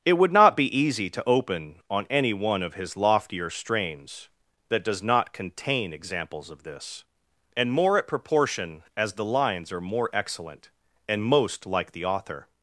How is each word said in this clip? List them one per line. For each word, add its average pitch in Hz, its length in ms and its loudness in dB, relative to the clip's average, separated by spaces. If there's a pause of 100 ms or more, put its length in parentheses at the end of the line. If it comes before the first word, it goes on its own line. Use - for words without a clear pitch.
It 175 100 6
would 180 180 6
not 208 240 8
be 135 220 0
easy 117 340 0
to - 160 -6
open 90 480 0 (140)
on 101 200 -2
any 135 240 0
one 101 300 0
of 82 120 -6
his 95 220 -8
loftier 101 520 2
strains, 82 800 -6 (400)
that 107 140 0
does 98 200 -4
not 120 300 0
contain 98 580 -6
examples 80 580 -10
of 78 140 -18
this; 76 400 -14 (540)
and 123 140 0
more 185 260 4
at - 100 -2
proportion 120 760 0 (120)
as 107 180 -2
the 107 120 -6
lines 110 460 -2
are 90 100 -6
more 110 320 -4
excellent, 82 560 -8 (380)
and 107 160 -2
most 123 420 2
like 92 260 -2
the 85 140 -8
author. 92 420 -4 (160)